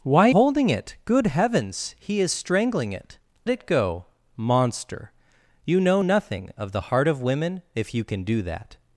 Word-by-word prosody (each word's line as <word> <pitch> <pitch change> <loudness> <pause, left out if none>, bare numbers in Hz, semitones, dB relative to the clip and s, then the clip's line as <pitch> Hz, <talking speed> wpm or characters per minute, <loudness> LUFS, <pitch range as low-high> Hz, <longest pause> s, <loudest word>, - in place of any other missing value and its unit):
Why 155 - +6
holding 275 +1 +5
it? - - -4
Good 255 +5 +3
heavens, 200 - 0
he 205 -1 -3
is 180 -4 +2
strangling 185 - 0
it! 90 - -13 0.3
It 250 -1 -2
go! 90 -6 0 0.3
Monster! 125 +1 -1 0.5
You 180 +5 +3
know 185 +1 +4
nothing 185 - 0
of 105 -1 -9
the 105 0 -3
heart 130 +8 +1
of 145 -6 0
women 165 +8 -2
if 110 +1 -5
you 115 - -1
can 105 -3 -6
do 110 +2 -1
that! 85 -3 -10
140 Hz, 165 wpm, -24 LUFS, -, 0.5 s, Why